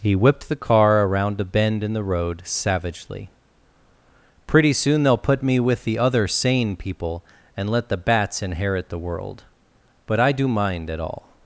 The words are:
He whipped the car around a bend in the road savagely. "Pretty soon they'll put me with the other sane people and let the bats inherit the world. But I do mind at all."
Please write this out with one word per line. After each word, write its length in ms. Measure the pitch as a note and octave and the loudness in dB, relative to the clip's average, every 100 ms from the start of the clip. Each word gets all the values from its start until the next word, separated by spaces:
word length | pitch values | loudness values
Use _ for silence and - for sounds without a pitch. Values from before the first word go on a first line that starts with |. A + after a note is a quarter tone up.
He 140 | G#2 | 2
whipped 340 | G2 A#2+ D3 - | 4 4 2 -6
the 60 | |
car 480 | D3+ - A2 G#2+ G#2+ | -8 2 4 6 4
around 360 | G2 G2 G2+ G2+ | 2 0 0 -2
a 60 | |
bend 380 | F#2+ G#2+ G#2+ G#2+ | -2 0 0 0
in 100 | G#2 | -2
the 100 | A2 | -4
road 380 | G2 F2 F2 F2 | -2 -2 -2 -6
savagely. 840 | F2+ - G#2 F#2 F2 E2 - F#2+ G2 _ _ _ _ _ _ _ _ _ _ _ - | -8 -4 -2 -2 -4 -10 -12 -14 -14 _ _ _ _ _ _ _ _ _ _ _ 2
"Pretty 260 | D#3 D3+ | 4 4
soon 300 | C3+ C#3 D3+ | 2 0 2
they'll 140 | C#3+ A#2 | 4 2
put 260 | - C3+ | 2 0
me 160 | C3+ B2+ | 2 2
with 240 | B2 A#2+ | 2 0
the 160 | - A2 | -2 0
other 280 | B2+ B2 G#2+ | 0 2 0
sane 480 | - B2+ B2+ A2 | 0 0 0 0
people 480 | F#2 G2 F#2 E2+ E2+ _ - _ | -4 -8 -6 -6 -6 _ -20 _
and 140 | - G2+ | -6 -2
let 200 | A#2 - | -2 -2
the 80 | F#2+ | -4
bats 440 | F2 A2+ G2+ - | 0 0 0 -4
inherit 480 | F#2+ E2+ G2+ F#2+ - | -6 -4 -2 -2 -4
the 80 | F2 | -8
world. 460 | F2 E2+ G2 G2 - _ _ _ _ _ - | -6 -8 -8 -14 -20 _ _ _ _ _ -4
But 120 | A2 | 0
I 120 | C3 | 2
do 160 | C3+ C3+ | 2 0
mind 420 | G#2+ G2+ F2 D#2+ | 0 0 -2 -6
at 100 | D#2+ | -6
all." 380 | D#2+ - _ _ | -6 -10 _ _